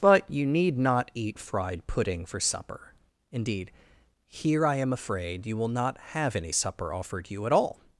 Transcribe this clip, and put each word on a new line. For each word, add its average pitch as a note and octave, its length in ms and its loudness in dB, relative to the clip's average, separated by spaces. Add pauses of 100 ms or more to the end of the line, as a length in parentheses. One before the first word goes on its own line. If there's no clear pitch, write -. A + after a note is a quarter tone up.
"But G3 280 8
you C#3+ 160 -2
need D#3+ 320 4
not B2+ 360 2
eat G#2+ 260 -4
fried F#2 480 -4
pudding F2+ 400 -2
for - 140 -8
supper. - 540 -6 (360)
Indeed, G#2+ 400 -4 (560)
here, D#3 400 0
I C#3+ 100 2
am C3 160 0
afraid, F#2 540 -4
you A2 100 -4
will A2+ 120 0
not B2 300 -2
have D3+ 400 -4
any E2 160 -4
supper E2+ 440 -4
offered F#2 360 -8
you G2+ 160 -6
at B2 60 2
all." - 280 2 (200)